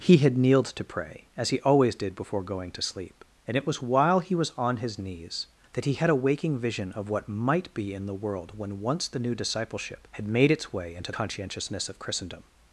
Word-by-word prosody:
He 180 -2 +10
had 140 -3 +5
kneeled 130 +1 +7
to - - -6
pray, - - -9
as - - 0
he 130 - +1
always 135 -4 +6
did 95 -2 -5
before 100 0 -4
going 90 -1 -7
to - - -11
sleep, - - -5 0.2
and 110 - -4
it 135 - +1
was 150 -3 -1
while 140 +9 +6
he 185 +1 -4
was 165 -4 +1
on 125 0 +1
his 115 -2 -5
knees 90 -4 -7 0.3
that - - -4
he 140 - +2
had 165 +5 +2
a 160 - +7
waking 140 +3 +1
vision 110 -5 -3
of 105 -1 -7
what 105 +1 -2
might 130 - 0
be 100 -3 -4
in 100 0 -7
the 100 -1 -7
world 100 -2 -6
when 100 -1 -8
once 135 - 0
the 140 - -6
new 120 -1 -1
discipleship 110 0 -4
had 105 - -8
made 120 +6 +6
its 155 - +1
way 85 -1 -6
into 90 - -8
conscientiousness - - -4
of - - -13
Christendom. - - -5
120 Hz, 225 wpm, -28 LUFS, 100-140 Hz, 0.3 s, He